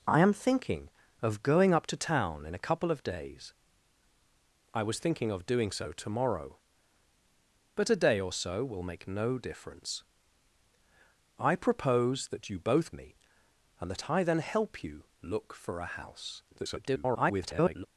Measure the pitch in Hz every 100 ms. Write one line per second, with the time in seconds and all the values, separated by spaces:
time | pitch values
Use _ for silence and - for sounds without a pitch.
0 | - 139 196 202 - 262 - 80 69 _
1 | _ _ 113 104 - 160 190 165 - 147
2 | - 151 92 76 76 95 - 165 175 156
3 | 110 90 69 69 - _ _ _ _ _
4 | _ _ _ _ _ _ _ 113 107 113
5 | 165 156 113 98 87 123 107 - 90 -
6 | - 107 127 90 67 - _ _ _ _
7 | _ _ _ _ _ _ _ - 202 185
8 | 165 104 92 - 92 92 135 95 90 85
9 | - 98 117 127 87 78 - 78 - -
10 | _ _ _ _ _ _ _ _ _ _
11 | _ _ _ - 123 180 - 233 139 123
12 | 123 131 - - - 95 107 143 165 69
13 | 64 _ _ _ _ _ _ _ 87 92
14 | - 170 170 160 143 220 214 - 78 76
15 | - _ 82 104 _ - - 87 85 -
16 | - - - - _ - - 73 - 131
17 | 127 117 139 98 - - 170 113 95